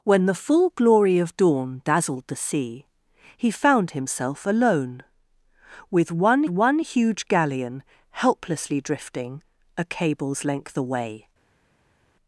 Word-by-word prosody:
When 195 -3 +4
the 195 - +2
full 320 - +2
glory 215 - +5
of 170 -1 -3
dawn 130 -9 +1
Dazzled 150 -4 0
the 145 - -8
sea, 135 -2 -5 0.5
he 235 -2 0
found 240 - +3
himself 135 +2 -5
alone, 165 - +1 0.9
With 170 -2 +2
one 220 - +3
one 235 - +3
huge 230 - -1
galleon 135 -4 -1 0.3
helplessly 160 - -2
drifting 140 0 -8 0.3
A 175 - -3
cable's 150 -6 -3
length 140 +1 -6
away. 120 -6 -6
160 Hz, 115 wpm, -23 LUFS, 135-210 Hz, 0.9 s, glory